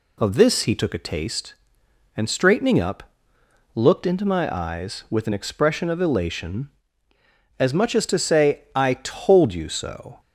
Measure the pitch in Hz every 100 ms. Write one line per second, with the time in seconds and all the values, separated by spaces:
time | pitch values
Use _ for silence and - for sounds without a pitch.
0 | _ _ 110 110 240 - - 104 101 -
1 | - 80 85 - - - _ _ _ _
2 | _ - 110 - 185 240 262 175 90 -
3 | - _ _ _ _ _ _ 117 123 185
4 | 180 185 202 185 160 87 82 85 95 -
5 | - 110 110 101 - - 151 156 170 170
6 | 180 110 85 - 82 98 143 _ _ _
7 | _ _ _ _ _ _ 131 160 233 233
8 | - 180 - 160 147 - _ 135 131 127
9 | - - - 190 139 90 78 - - -
10 | - 131 _